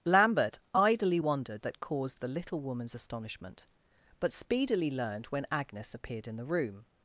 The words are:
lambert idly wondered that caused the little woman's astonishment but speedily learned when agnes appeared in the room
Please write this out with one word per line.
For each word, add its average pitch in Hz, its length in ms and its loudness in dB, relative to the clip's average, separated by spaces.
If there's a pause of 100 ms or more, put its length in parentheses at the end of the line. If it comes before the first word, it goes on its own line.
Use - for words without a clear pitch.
lambert 185 540 6 (140)
idly 196 460 4
wondered 139 480 0
that - 180 -6
caused 135 400 -4
the 127 80 -4
little 160 320 -4
woman's 120 340 -6
astonishment 110 720 -8 (540)
but 175 120 2
speedily 240 580 2
learned 117 380 -2
when 139 240 -4
agnes 135 420 -6
appeared 113 340 -10
in 113 80 -8
the 117 80 -8
room 123 420 -2 (180)